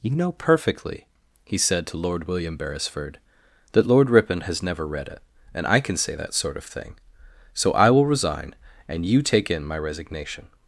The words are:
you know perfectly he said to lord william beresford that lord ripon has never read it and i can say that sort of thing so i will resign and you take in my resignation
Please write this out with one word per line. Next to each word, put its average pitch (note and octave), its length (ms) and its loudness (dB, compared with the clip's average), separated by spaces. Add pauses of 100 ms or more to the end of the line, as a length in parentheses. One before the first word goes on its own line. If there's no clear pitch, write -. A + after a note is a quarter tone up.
you A#2 100 -2
know F3 200 0
perfectly - 720 0 (380)
he - 140 -4
said F2 300 0
to - 100 -10
lord E2+ 300 -4
william E2+ 300 -4
beresford C#2+ 640 -8 (540)
that - 140 6
lord B2+ 240 6
ripon G2 320 4
has F2+ 200 -6
never F2 240 -4
read D2 220 -8
it - 120 -16 (320)
and E2 140 -6
i A#2 140 4
can F#2+ 160 -4
say - 180 -4
that D#2 200 -10
sort - 220 -4
of - 80 -12
thing - 300 -12 (580)
so - 200 0
i A2 180 6
will C#3 160 6
resign D#2+ 480 -2 (320)
and E2+ 180 -4
you A#2+ 180 4
take A2 280 2
in D#2 140 -2
my D#2 140 -6
resignation D#2 680 -10 (180)